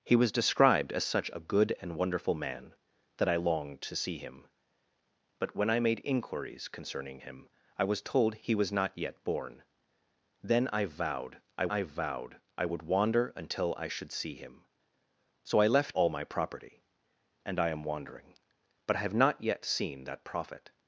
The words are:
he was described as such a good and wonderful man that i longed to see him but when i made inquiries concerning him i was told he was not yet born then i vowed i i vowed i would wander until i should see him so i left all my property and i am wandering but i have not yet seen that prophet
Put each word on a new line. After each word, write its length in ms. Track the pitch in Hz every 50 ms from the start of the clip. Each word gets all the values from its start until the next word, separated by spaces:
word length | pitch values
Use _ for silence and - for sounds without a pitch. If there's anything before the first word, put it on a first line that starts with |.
| _
he 120 | - 127
was 160 | 117 123 110
described 600 | - 123 113 - - - 139 131 104 78 71 69
as 120 | - 90 -
such 260 | - - 104 - - -
a 60 | 85
good 360 | 82 - 101 101 107 107 - -
and 140 | - 87 85
wonderful 400 | 80 92 95 87 87 - 95 85
man 380 | 78 76 67 64 60 64 - - _ _ _ _ _ _ _ _
that 120 | - 104 90
i 60 | 85
longed 460 | 85 87 87 82 78 73 71 69 67
to 140 | - - 87
see 220 | - - 92 85
him 300 | 71 69 65 64 65 64 _ _ _ _ _ _ _ _ _ _ _ _ _ _ _ _ _ _
but 180 | _ 98 - -
when 140 | 98 104 110
i 100 | 113 120
made 220 | 120 117 113 - -
inquiries 640 | - 135 127 - - - 73 69 60 58 - -
concerning 520 | - - - - - - 69 67 67 67 65
him 300 | - - 65 67 - _ _ _ _ _ _
i 60 | - 101
was 180 | 98 104 -
told 320 | - - - 135 117 110 110
he 220 | - - - 113
was 160 | 104 104 90
not 220 | 101 101 95 - _
yet 280 | 85 82 69 - _ _
born 380 | 90 82 73 65 64 58 64 - _ _ _ _ _ _ _ _ _ _ _ _ _ _ _
then 280 | - 98 113 120 127 - -
i 120 | 107 104
vowed 520 | 85 73 78 87 78 71 65 64 64 64 - _ _ _
i 120 | - 92 87
i 120 | 101 104 95
vowed 540 | 78 73 82 80 73 67 62 62 62 - - _ _ _
i 120 | - 92
would 160 | 85 87 80
wander 500 | 80 80 92 95 107 110 113 120 123 - -
until 380 | 82 82 78 - - 90 87 - -
i 100 | 82 80
should 240 | - - 80 76
see 220 | - - - 76 73
him 300 | 67 67 64 64 65 _ _ _ _ _ _ _ _ _ _ _ _ _ _ _ _
so 140 | _ - - 107
i 80 | 104
left 300 | 110 120 139 143 -
all 180 | - - 87 82
my 140 | 78 73
property 600 | 76 _ - - 82 - - - - - - _ _ _ _ _ _ _ _ _ _ _ _ _ _
and 140 | 101 92 85
i 120 | 85 85
am 120 | 80 78
wandering 520 | 76 76 76 76 71 64 64 62 - - - _ _ _ _ _ _ _ _ _ _
but 80 | - 104
i 60 | 98
have 140 | 104 95 95
not 280 | 113 131 147 - -
yet 220 | 113 110 101 - -
seen 400 | - - - 107 82 69 67 67
that 180 | 67 67 -
prophet 480 | _ - - 87 82 - - - _ - _ _ _